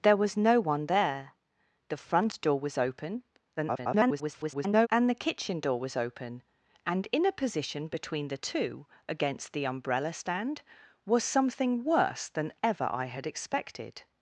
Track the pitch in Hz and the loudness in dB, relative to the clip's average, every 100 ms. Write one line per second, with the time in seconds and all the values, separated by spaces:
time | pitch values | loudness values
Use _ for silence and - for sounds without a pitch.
0 | 214 208 208 208 220 240 170 147 151 190 | 6 6 4 4 4 4 4 -2 2 2
1 | 175 139 135 _ _ _ _ _ _ 147 | 2 -2 -10 _ _ _ _ _ _ -10
2 | - 170 220 - 156 139 143 139 127 127 | 2 2 2 2 2 2 0 0 0 -2
3 | 151 233 _ _ _ - 202 - 123 208 | -8 -8 _ _ _ -4 -4 -2 0 4
4 | 247 - 151 - 156 139 143 214 226 226 | 4 2 -2 -4 -4 -2 2 4 4 4
5 | 247 233 320 - - 170 143 123 131 127 | 4 2 -2 -4 -4 -2 0 0 0 -2
6 | 120 - 123 123 _ _ _ _ - 185 | -4 -6 -12 -12 _ _ _ _ -2 -2
7 | 190 302 381 - 262 160 135 147 156 160 | 0 2 2 0 -2 -2 -4 -6 -6 -6
8 | - 151 143 135 - 330 151 123 147 - | -6 -6 -6 -6 -6 -4 -4 -6 -16 -18
9 | - 160 143 135 - 147 135 131 131 127 | -10 -2 -2 -2 -8 -4 -4 -4 -2 0
10 | 151 160 - 180 240 302 _ - - _ | -2 -6 -6 -4 -4 -8 _ -20 -20 _
11 | - 233 - 269 269 - 254 240 262 320 | 0 0 2 2 0 0 0 0 2 2
12 | - 135 - - 147 - 233 208 127 120 | 2 -2 -8 -4 -6 -2 -2 0 -2 -2
13 | 127 131 143 - - 277 - - 113 - | -4 -6 -8 -10 -6 -6 -6 -12 -12 -14
14 | - _ | -20 _